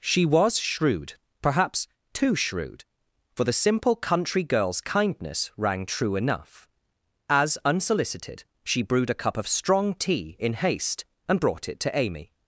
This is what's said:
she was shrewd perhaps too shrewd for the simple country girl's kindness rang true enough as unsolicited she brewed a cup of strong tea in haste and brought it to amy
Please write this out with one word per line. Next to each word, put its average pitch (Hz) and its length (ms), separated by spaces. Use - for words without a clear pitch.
she - 220
was 165 340
shrewd 98 540
perhaps 151 440
too 269 240
shrewd - 480
for 123 100
the 135 100
simple 220 420
country 180 480
girl's 101 380
kindness 185 760
rang 95 300
true 98 320
enough 113 500
as 147 340
unsolicited 156 800
she - 200
brewed 123 280
a 120 40
cup - 240
of 107 100
strong 196 460
tea 92 440
in 117 140
haste 117 540
and - 120
brought 92 300
it - 100
to - 160
amy 90 360